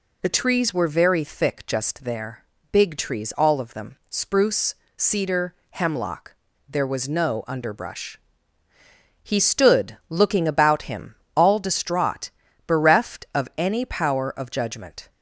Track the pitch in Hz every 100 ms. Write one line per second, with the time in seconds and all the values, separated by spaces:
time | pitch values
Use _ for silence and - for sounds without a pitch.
0 | _ _ 269 - 254 247 240 180 170 151
1 | 175 180 147 - 147 - - 113 - -
2 | 127 117 110 113 _ _ _ 208 202 151
3 | - 113 110 - 156 147 117 110 110 131
4 | _ - - 196 214 208 - - _ -
5 | - 208 190 180 180 _ _ - 170 143
6 | 98 85 - _ _ _ _ 143 135 135
7 | 131 160 160 110 - 131 117 104 90 -
8 | - - _ _ _ _ _ _ - _
9 | _ _ - 208 - - 262 135 - -
10 | _ 165 202 196 160 147 151 151 - 110
11 | - - _ - 180 208 190 - - 175
12 | 139 - - _ _ _ - 160 156 180
13 | - - - 143 131 - 180 226 254 -
14 | 156 135 131 - 127 - 117 113 87 -
15 | - _